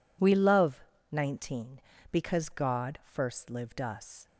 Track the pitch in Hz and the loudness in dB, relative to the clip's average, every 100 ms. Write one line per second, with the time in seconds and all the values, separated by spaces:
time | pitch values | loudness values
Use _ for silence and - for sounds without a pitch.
0 | _ _ 190 196 196 202 165 - - _ | _ _ 4 6 6 6 4 0 -20 _
1 | _ 151 143 139 - 131 117 135 _ - | _ -4 -4 -6 -8 -10 -10 -18 _ -20
2 | - 175 - 175 156 - 135 123 127 151 | -4 -4 0 -2 -4 -4 -2 -2 -4 -10
3 | _ - 123 - - 120 120 - 123 104 | _ -4 -4 -6 -10 -10 -8 -6 -6 -8
4 | - - - | -14 -20 -20